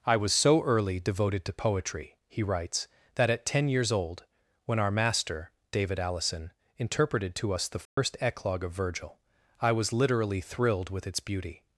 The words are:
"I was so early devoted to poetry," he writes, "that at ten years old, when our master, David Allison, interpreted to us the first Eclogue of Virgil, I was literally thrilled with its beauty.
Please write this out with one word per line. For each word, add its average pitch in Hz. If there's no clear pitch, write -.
"I 117
was 104
so 151
early 104
devoted 101
to -
poetry," 95
he -
writes, 92
"that 120
at 117
ten 143
years 127
old, 90
when 113
our 101
master, 101
David 95
Allison, 87
interpreted 113
to 101
us 90
the -
first -
Eclogue 95
of 87
Virgil, 90
I 117
was 113
literally 113
thrilled 101
with 92
its 95
beauty. 92